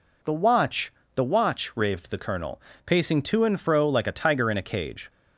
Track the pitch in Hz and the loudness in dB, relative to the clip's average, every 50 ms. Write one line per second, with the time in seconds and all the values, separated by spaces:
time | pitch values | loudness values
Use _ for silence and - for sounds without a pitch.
0 | _ _ _ _ _ 156 156 156 180 226 247 220 156 127 - - - - _ _ | _ _ _ _ _ -6 -4 0 2 2 4 4 2 0 -2 -6 -6 -8 _ _
1 | _ _ _ - 127 127 175 226 226 185 139 - - - - 117 107 101 95 87 | _ _ _ -2 0 2 2 2 2 0 -2 -4 -8 -8 -2 0 0 0 0 -2
2 | - - - 95 - - 98 87 82 69 - _ - - - - _ - 175 180 | -6 -8 -8 -8 -4 -6 -4 -4 -4 -6 -8 _ -18 -20 -20 -20 _ 0 2 2
3 | 160 - 165 147 135 - - 220 226 226 202 - - 165 156 147 147 151 139 120 | 2 2 0 0 2 2 2 2 2 2 0 0 0 0 2 2 2 2 2 0
4 | 104 104 - - - 160 151 131 120 110 104 101 90 - - 101 80 65 55 - | 0 -2 -6 0 0 0 2 2 0 0 0 -2 -4 -4 -6 -4 -4 -6 -10 -14
5 | - - _ _ _ _ _ | -18 -20 _ _ _ _ _